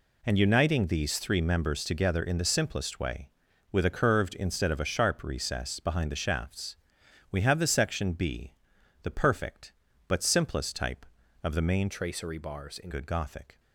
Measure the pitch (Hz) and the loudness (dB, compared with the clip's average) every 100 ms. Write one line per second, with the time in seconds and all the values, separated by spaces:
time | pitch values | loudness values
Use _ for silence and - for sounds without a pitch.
0 | _ _ - 101 101 113 151 147 90 82 | _ _ 0 4 6 6 4 2 2 0
1 | 73 - - 98 82 87 76 73 - 82 | 0 -4 0 2 4 2 0 -2 -4 0
2 | 95 85 85 87 87 - 160 - - - | 2 0 0 0 0 0 0 -4 -6 -4
3 | 64 62 67 _ _ _ _ 98 87 - | -6 -6 -14 _ _ _ _ 2 2 2
4 | 120 110 92 - 95 - 92 73 76 - | 4 4 2 -2 -4 0 0 0 -2 2
5 | 110 - 76 64 - 62 64 - - 85 | 0 0 -6 -6 -4 -6 -6 -6 -4 -2
6 | 78 73 - 73 58 - - - _ _ | -2 -2 -2 -4 -6 -12 -12 -14 _ _
7 | - - _ 98 117 151 165 - 107 - | -20 -20 _ 2 4 4 4 2 2 0
8 | 98 85 85 58 64 _ _ _ _ _ | -2 0 -2 -4 -12 _ _ _ _ _
9 | - - - - - _ - _ _ _ | -8 0 2 2 -6 _ -20 _ _ _
10 | _ 90 - 170 156 78 - - 62 64 | _ 0 2 2 2 -2 -4 -4 -6 -6
11 | - _ _ _ 82 76 82 92 98 - | -16 _ _ _ -2 2 2 2 0 -4
12 | 90 - 85 80 76 73 71 - 90 78 | -6 -6 -8 -8 -8 -10 -10 -14 -8 -8
13 | 71 85 80 - - _ _ | -4 -4 -4 -8 -16 _ _